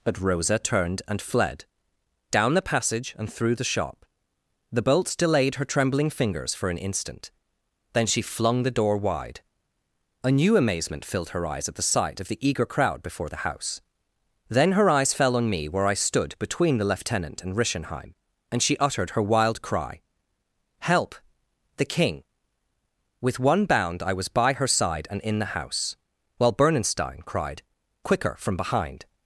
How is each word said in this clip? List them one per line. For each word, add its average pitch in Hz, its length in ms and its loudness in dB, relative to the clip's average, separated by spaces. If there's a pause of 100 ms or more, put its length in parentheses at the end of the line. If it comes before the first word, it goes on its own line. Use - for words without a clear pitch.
But 101 160 -2
Rosa 92 380 2
turned 92 500 0
and 104 140 -4
fled - 440 -2 (680)
down 113 220 4
the 185 80 4
passage 123 580 -2
and 107 120 -4
through 117 240 0
the 120 80 -6
shop. - 420 -4 (680)
The 113 100 0
bolts 139 360 2
delayed 143 380 2
her 143 100 -4
trembling 139 440 2
fingers 95 460 -2
for 95 140 -2
an 87 80 -2
instant. - 520 -6 (640)
Then 117 140 2
she 113 160 0
flung 117 420 2
the 127 80 0
door 107 240 2
wide. 85 460 -4 (840)
A 127 80 2
new 160 240 6
amazement 90 480 0
filled 87 260 -4
her 87 160 -4
eyes 73 220 -4
at - 80 -8
the - 60 -6
sight 92 400 0
of 95 80 -10
the 110 100 -6
eager 131 260 0
crowd 95 380 0
before 85 240 -6
the - 160 -8
house. - 380 -6 (680)
Then 147 260 4
her 196 160 4
eyes 139 240 4
fell 127 220 2
on 120 140 2
me 80 180 -2
where 92 180 0
I 101 80 2
stood 92 460 0
between 147 380 0
the 104 80 2
lieutenant 95 580 -2
and 92 140 -4
Rischenheim, 85 580 -4 (340)
and 120 140 0
she - 140 2
uttered 123 340 0
her 117 100 0
wild 110 400 2
cry, 76 380 -4 (800)
"Help! 165 360 0 (600)
The 131 100 0
king!" 104 380 -2 (960)
With 123 200 0
one 156 260 4
bound 90 360 0
I 90 120 0
was 92 160 -4
by 123 240 2
her 131 140 -2
side 82 440 0
and 98 100 -4
in 107 180 -2
the 104 140 -4
house, - 440 -6 (400)
while 120 160 4
Bernenstein 117 720 0
cried, 76 360 -6 (420)
"Quicker!" - 360 0
from 98 160 -2
behind. 85 500 -4 (200)